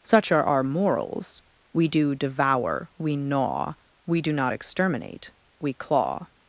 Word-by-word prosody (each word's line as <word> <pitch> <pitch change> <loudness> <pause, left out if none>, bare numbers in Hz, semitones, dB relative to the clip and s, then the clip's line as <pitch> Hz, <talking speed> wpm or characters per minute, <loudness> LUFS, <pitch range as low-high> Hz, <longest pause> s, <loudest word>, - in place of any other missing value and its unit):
Such 220 -4 +5
are 155 - +6
our 135 -2 +3
morals. 170 +9 -1 0.3
We 165 0 +4
do 150 -3 +2
devour, 135 +4 0
we 155 -4 -1
gnaw; 140 -2 -1 0.3
we 170 -1 +1
do 155 -1 -1
not 130 -3 +1
exterminate, 185 -3 -3 0.3
we 140 -3 -3
claw." - - -1
150 Hz, 140 wpm, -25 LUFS, 135-165 Hz, 0.3 s, are